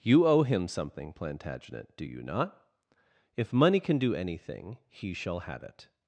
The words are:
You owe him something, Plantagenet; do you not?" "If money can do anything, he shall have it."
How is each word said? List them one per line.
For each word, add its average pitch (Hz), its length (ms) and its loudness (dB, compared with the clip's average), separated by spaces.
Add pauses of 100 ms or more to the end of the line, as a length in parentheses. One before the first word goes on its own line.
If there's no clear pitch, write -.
You 143 220 8
owe 156 160 6
him 113 260 2
something, 76 460 -6
Plantagenet; 69 800 -10
do 80 100 -10
you 62 200 -10
not?" 104 480 -6 (640)
"If 117 180 -4
money 180 280 4
can 156 180 0
do 120 160 0
anything, 87 720 -8
he - 260 -10
shall 87 280 -6
have 71 220 -10
it." - 260 -20 (200)